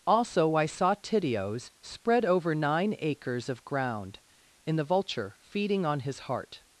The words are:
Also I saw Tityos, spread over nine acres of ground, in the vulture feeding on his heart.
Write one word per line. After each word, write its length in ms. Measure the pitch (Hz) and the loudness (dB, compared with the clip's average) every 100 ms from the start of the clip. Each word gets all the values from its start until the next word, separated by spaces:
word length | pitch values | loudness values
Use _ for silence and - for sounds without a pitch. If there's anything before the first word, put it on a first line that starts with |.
| - | 4
Also 480 | 214 240 185 160 | 2 4 2 4
I 100 | 156 | 4
saw 300 | 156 - 185 | 0 2 0
Tityos, 760 | 202 - 220 160 110 98 117 - _ | 0 0 0 2 -2 -2 -6 -10 _
spread 440 | - - 233 240 | -18 -6 2 2
over 300 | 208 180 165 | 4 2 2
nine 400 | 156 147 156 208 - | 0 2 2 0 -2
acres 500 | 156 139 139 123 120 | -2 -2 -4 -4 -4
of 140 | 123 | -8
ground, 560 | - 139 131 107 95 - _ _ _ _ | -4 -2 -2 -4 -8 -14 _ _ _ _
in 100 | - | -2
the 80 | 160 | -2
vulture 520 | 147 185 196 - 101 - | 2 0 0 -6 -6 -10
feeding 460 | _ 208 208 196 | _ -4 0 0
on 160 | 165 147 | 0 -2
his 180 | 131 131 | -4 -8
heart. 440 | - 117 - - _ _ | -6 -6 -6 -16 _ _